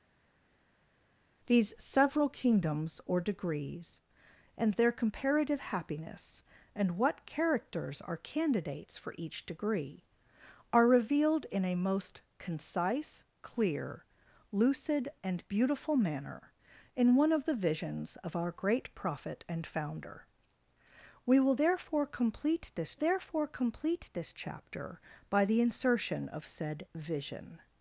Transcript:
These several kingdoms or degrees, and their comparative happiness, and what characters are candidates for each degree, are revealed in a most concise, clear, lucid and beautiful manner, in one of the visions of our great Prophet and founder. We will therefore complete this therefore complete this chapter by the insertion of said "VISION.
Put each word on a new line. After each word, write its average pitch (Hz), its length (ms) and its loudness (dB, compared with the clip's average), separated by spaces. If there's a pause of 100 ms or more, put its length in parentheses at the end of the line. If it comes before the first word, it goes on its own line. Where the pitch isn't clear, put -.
(1500)
These 240 300 4
several 285 520 2
kingdoms 160 760 0
or 180 140 0
degrees, 165 800 -6 (560)
and 214 180 2
their 233 180 4
comparative 269 680 0
happiness, - 840 -8 (320)
and 180 220 0
what 254 300 0
characters 202 760 -2
are 170 160 -6
candidates 190 800 -2
for - 220 -10
each - 260 -8
degree, 165 600 -4 (680)
are 233 140 8
revealed 285 600 4
in 196 180 0
a 180 100 0
most 190 480 -2 (160)
concise, 180 880 -4 (180)
clear, 147 600 -2 (480)
lucid 262 560 2 (140)
and 180 260 -4
beautiful 262 480 0
manner, 143 560 -2 (420)
in 247 220 6
one 311 160 6
of 302 120 0
the 302 100 0
visions 156 600 -2
of 170 200 -8
our 170 160 -2
great 214 420 -2
Prophet - 540 -6
and 165 180 -4
founder. 156 600 -8 (1000)
We 262 140 8
will 262 140 4
therefore 302 540 2
complete 285 680 -2
this - 220 -6
therefore 320 520 0
complete 294 640 -2
this - 220 -8
chapter - 680 -10 (300)
by 202 160 4
the 226 160 4
insertion 226 680 0
of 151 160 -8
said 156 500 -8
"VISION. 160 640 -8 (220)